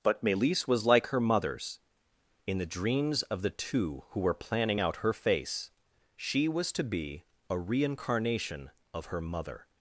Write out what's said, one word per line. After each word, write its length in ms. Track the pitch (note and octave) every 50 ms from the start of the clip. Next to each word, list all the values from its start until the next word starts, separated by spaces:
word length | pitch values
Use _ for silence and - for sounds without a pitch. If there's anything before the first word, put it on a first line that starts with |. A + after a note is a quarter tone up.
| _
But 200 | G#2+ G#2 - -
Mélisse 440 | G#2+ F#2+ G2 A#2 D3 F3+ - -
was 180 | - B2 A2+ G#2+
like 220 | A#2 A#2+ A#2+ -
her 120 | - - B2+
mothers. 600 | A#2 A2+ A2+ G#2 E2+ D2 C2 - - - - - _ _ _ _ _ _ _ _ _ _ _ _ _
In 100 | - F#2+
the 80 | F#2+ F2+
dreams 560 | E2 E2 F2+ F#2 A2+ B2+ C#3 D3 D3+ D3+ - -
of 180 | - G#2+ F#2+
the 80 | F#2 G2+
two 540 | - - - - - B2+ G2 D#2 C#2+ C2 - _
who 100 | - G#2
were 140 | F2+ F2+ E2
planning 480 | - - - A2+ A2+ A2+ A2 G#2 G#2
out 180 | F#2 E2+ E2
her 160 | - - A2 G#2+
face, 580 | - - A2 G2 D2+ C2 - - - - - _ _ _ _ _ _ _ _ _
she 320 | - - - - C3+ D3+
was 240 | D#3+ D#3 E3 F3 - -
to 100 | - D#3
be 420 | A#2 F#2 F2 D#2 C#2+ C#2+ E2 _ _ _ _ _ _
a 80 | F#2+
reincarnation 1120 | F2+ E2+ F#2 A#2 C3+ C#3+ C#3+ C#3+ - - - A#2+ A2+ A2 A#2 A#2 A2 - - E2 C#2+ C2+ - _ _ _ _ -
of 140 | E2 D#2
her 140 | - - E2+
mother. 460 | E2 E2 E2+ E2 D#2+ D2+ C2 - - _ _ _